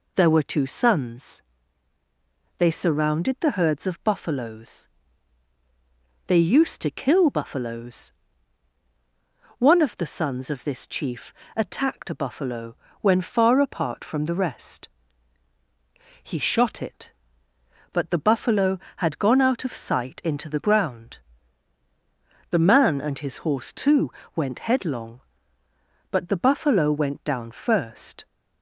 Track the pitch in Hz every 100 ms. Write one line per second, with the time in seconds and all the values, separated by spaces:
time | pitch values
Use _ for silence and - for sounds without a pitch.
0 | _ - 170 156 - 151 135 - 240 180
1 | 120 120 - - _ _ _ _ _ _
2 | _ _ _ _ _ _ 175 - 175 147
3 | 151 156 175 254 320 202 165 151 190 170
4 | - 196 - 143 117 110 113 - - _
5 | _ _ _ _ _ _ _ _ _ _
6 | _ _ - 175 170 262 330 - 151 -
7 | - 359 339 156 - 139 120 117 120 -
8 | - _ _ _ _ _ _ _ _ _
9 | _ _ _ _ _ _ 262 359 285 -
10 | 160 - 151 127 131 139 - 131 - -
11 | 135 120 - _ - - - - 269 -
12 | - 151 131 - 135 120 117 - _ _
13 | 208 185 175 - 226 262 285 - 135 -
14 | - 147 151 175 175 - - - - _
15 | _ _ _ _ _ _ _ _ _ _
16 | _ - - 156 - - 233 - - _
17 | - _ _ _ _ _ _ _ _ 175
18 | 165 165 214 226 - 208 190 190 - -
19 | 170 - 208 262 262 247 254 - - 135
20 | 123 - 165 143 151 147 208 214 160 117
21 | 113 - _ _ _ _ _ _ _ _
22 | _ _ _ _ _ 170 170 247 233 143
23 | 147 139 143 - 160 135 - - 277 294
24 | 139 - - - 139 127 - 262 170 127
25 | 113 120 _ _ _ _ _ _ _ _
26 | _ 185 175 185 254 285 302 214 151 147
27 | 143 - - 127 117 - - 214 113 -
28 | - - - _ _ _